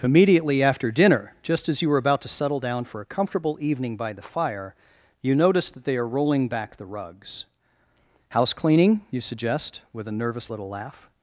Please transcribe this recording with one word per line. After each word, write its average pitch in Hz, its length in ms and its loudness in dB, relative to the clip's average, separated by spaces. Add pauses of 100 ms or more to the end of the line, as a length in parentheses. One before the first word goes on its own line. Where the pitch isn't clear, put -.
Immediately 156 600 6
after 131 260 2
dinner, 123 540 4
just - 260 -2
as 151 140 -2
you 156 60 2
were 147 100 4
about 139 220 0
to - 60 -14
settle 143 320 -4
down 123 260 -4
for 107 160 -14
a 104 40 -14
comfortable 165 560 -4
evening 127 360 -4
by 110 160 -6
the 98 100 -16
fire, 104 500 -6 (480)
you 131 140 2
notice 175 340 2
that 127 140 -20
they 135 120 -2
are 120 120 -4
rolling 139 400 0
back 113 300 -8
the 101 100 -14
rugs. 95 580 -14 (840)
"House 120 220 2
cleaning?" 175 500 4 (100)
you 123 100 -4
suggest, 117 600 -6 (120)
with 110 140 -10
a 110 40 -8
nervous 117 400 -4
little 104 200 -8
laugh. 101 420 -12 (120)